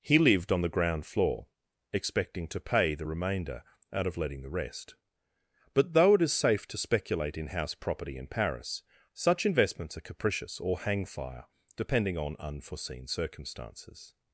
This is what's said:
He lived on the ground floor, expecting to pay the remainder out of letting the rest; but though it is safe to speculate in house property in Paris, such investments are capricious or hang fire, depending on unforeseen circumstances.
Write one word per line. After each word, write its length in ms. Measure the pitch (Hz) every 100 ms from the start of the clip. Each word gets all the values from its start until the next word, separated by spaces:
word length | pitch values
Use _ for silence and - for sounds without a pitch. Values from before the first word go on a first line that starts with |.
He 140 | - 156
lived 340 | 156 98 87
on 100 | 92
the 140 | 85
ground 300 | 90 85 80
floor, 400 | 73 - 87 57 - _ _ _ _
expecting 540 | 101 - - 90 92 82
to 100 | 92
pay 360 | - 117 85
the 100 | 76
remainder 600 | 78 82 90 98 80 62 _ _ _
out 160 | 98 92
of 100 | 87
letting 240 | 73 69
the 80 | 67
rest; 460 | 87 65 - - - _ _ _ _ _ _ _
but 180 | - 180
though 220 | 160 185
it 80 | 202
is 100 | 160
safe 340 | - 131 107 -
to 100 | -
speculate 600 | - 110 - 87 76 78
in 100 | 76
house 280 | 87 76
property 400 | - - 80 73
in 120 | 65 65
Paris, 560 | 117 98 60 - - _ _ _
such 320 | - 170 175
investments 520 | 208 151 101 - 82 -
are 100 | -
capricious 500 | - 110 - - -
or 180 | 92 87
hang 240 | - 101
fire, 440 | 95 - 65 62 - _ _
depending 420 | - 107 123 98 85
on 200 | 73 76
unforeseen 720 | 76 73 - 76 - 64 64
circumstances. 1040 | - 80 - 69 - 58 - - - - _ _